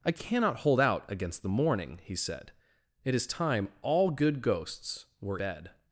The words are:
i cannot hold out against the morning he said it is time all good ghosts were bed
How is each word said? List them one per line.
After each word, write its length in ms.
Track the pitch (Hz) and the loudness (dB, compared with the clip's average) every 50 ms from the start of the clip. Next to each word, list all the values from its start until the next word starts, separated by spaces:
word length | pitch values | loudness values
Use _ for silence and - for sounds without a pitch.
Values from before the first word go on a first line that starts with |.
| _ | _
i 80 | 170 | -2
cannot 500 | 165 - - - 226 247 233 190 123 - | -2 -2 -4 -2 0 2 2 2 0 2
hold 180 | - 151 135 120 | 4 4 6 6
out 300 | 139 127 98 - - - | 6 4 2 0 -2 -6
against 320 | 104 90 95 85 - - - | -4 -4 -4 -4 -6 -4 -2
the 120 | 95 95 | 0 2
morning 440 | 120 151 165 127 98 82 62 71 90 - | 2 4 2 2 0 -2 -8 -10 -14 -10
he 120 | - 92 | -8 -6
said 380 | - - - 82 65 - - - _ _ _ _ _ _ _ _ _ _ | -6 -4 -6 -6 -8 -10 -18 -20 _ _ _ _ _ _ _ _ _ _
it 100 | 131 127 | 0 0
is 140 | 120 - | 0 0
time 440 | - - - 170 160 127 107 98 - - - - | -2 -4 -2 0 0 2 0 0 -4 -6 -8 -2
all 260 | 131 151 175 190 185 | 0 4 4 4 2
good 320 | 147 139 147 151 151 135 | 2 2 2 2 2 2
ghosts 640 | 120 120 101 85 80 - - - - - - - - _ _ _ | 0 0 0 0 -2 -8 -12 -12 -10 -10 -10 -10 -14 _ _ _
were 180 | - 98 98 | -6 -6 -4
bed 400 | 85 98 98 87 76 85 - - _ _ _ | -2 -4 -4 -6 -8 -12 -18 -20 _ _ _